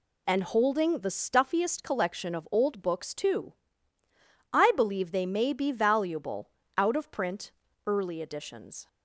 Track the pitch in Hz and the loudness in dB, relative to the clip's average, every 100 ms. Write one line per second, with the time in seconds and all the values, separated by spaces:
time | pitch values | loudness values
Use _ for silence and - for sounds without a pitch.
0 | _ _ - 190 185 226 262 277 320 330 | _ _ -2 -2 2 2 2 2 2 2
1 | 190 - - 247 269 339 349 - - 254 | -2 -4 2 2 2 0 -2 -6 -4 0
2 | 165 - 180 170 156 214 277 220 180 175 | 0 -2 -6 -6 -2 2 2 0 -2 -2
3 | - - 392 294 - _ _ _ _ _ | -6 -2 0 0 -4 _ _ _ _ _
4 | _ _ _ _ _ 269 415 349 214 196 | _ _ _ _ _ 4 6 6 2 0
5 | 175 185 185 202 254 262 277 240 208 220 | -2 -2 0 0 0 0 -2 2 4 4
6 | 190 156 143 104 - _ _ - 202 269 | 0 -4 -6 -8 -10 _ _ 0 2 0
7 | - - 180 196 - _ _ _ - 202 | -4 -6 -4 -6 -12 _ _ _ -4 -2
8 | 185 165 156 147 - 113 92 - - _ | -2 -8 -8 -8 -10 -16 -16 -18 -20 _